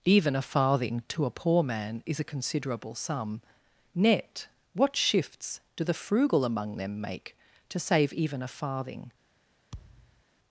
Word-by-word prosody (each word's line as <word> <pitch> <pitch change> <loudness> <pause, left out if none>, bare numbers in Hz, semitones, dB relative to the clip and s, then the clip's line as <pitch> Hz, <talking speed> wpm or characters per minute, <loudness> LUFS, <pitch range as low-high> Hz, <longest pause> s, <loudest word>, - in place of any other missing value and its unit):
Even 175 -7 +6
a 135 - +1
farthing 130 -4 +2
to 155 -3 0
a 125 - -2
poor 170 0 +3
man 115 -3 -4
is 155 -2 -3
a - - 0
considerable 135 -4 -4
sum; 110 +1 -4 0.5
net 210 +5 +3 0.3
what 275 +1 +3
shifts - - +1 0.2
do 165 - -2
the 175 - +1
frugal 215 - +3
among 105 -4 -2
them 100 +2 -5
make 105 - -8 0.3
to 180 - -4
save 155 -5 +4
even 150 -5 -2
a 130 - -5
farthing 130 -2 -7
135 Hz, 145 wpm, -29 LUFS, 120-165 Hz, 0.5 s, Even